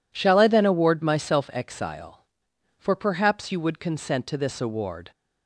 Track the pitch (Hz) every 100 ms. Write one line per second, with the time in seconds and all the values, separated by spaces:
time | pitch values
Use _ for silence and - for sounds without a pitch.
0 | _ - 196 190 214 220 202 175 165 165
1 | 156 151 - 151 - 131 - - 85 76
2 | 82 - _ _ _ _ _ _ - 185
3 | 208 170 208 202 - 180 160 160 180 156
4 | - 135 - 147 139 - 120 110 98 85
5 | 87 _ _ _